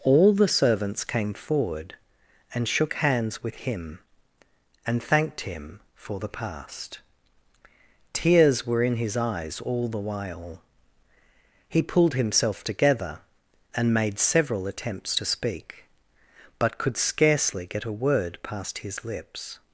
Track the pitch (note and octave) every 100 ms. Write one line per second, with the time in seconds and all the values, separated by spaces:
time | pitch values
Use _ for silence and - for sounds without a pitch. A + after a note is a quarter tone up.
0 | C3 C#3+ G3 G3+ G3+ - C3 G#2 G2+ G2+
1 | - A#2 G#2 G2+ - D3+ G#2 D#2 E2+ -
2 | _ _ _ _ _ A#2+ A#2 - D#3 -
3 | D3 B2+ A2 - A#2 - - G2+ E2 D#2+
4 | _ _ _ _ _ _ _ _ - A#2+
5 | - D3+ D#3 - - D#2+ D2 G2 _ _
6 | - G2 G#2 - A2+ D2+ - - - -
7 | _ _ _ _ _ _ - _ _ _
8 | _ - E3 F3 D#3 B2+ A#2+ A#2 B2 A#2
9 | A2+ A#2 A#2 F#2 D#2+ - A#2+ B2 A#2+ A2
10 | G#2 G2+ G2 E2+ E2+ E2 _ _ _ _
11 | _ _ _ _ _ _ _ E3 D#3+ F3+
12 | E3+ B2+ A2 - A2+ - - - C#3+ B2+
13 | E2 D2+ _ _ _ _ _ - A#2 A2+
14 | A2 G2+ - E3 C#3 G#2+ F#2+ - - F#2+
15 | - - G2+ - A#2+ E2+ - - _ _
16 | _ _ _ - - _ A#2 - C#3 A#2
17 | - - D#3 D3 - G2 F2+ G#2 A#2 G#2+
18 | C3 C3 F2 - - G#3 F#3 - G#2 -
19 | A2+ F#2 - - - - _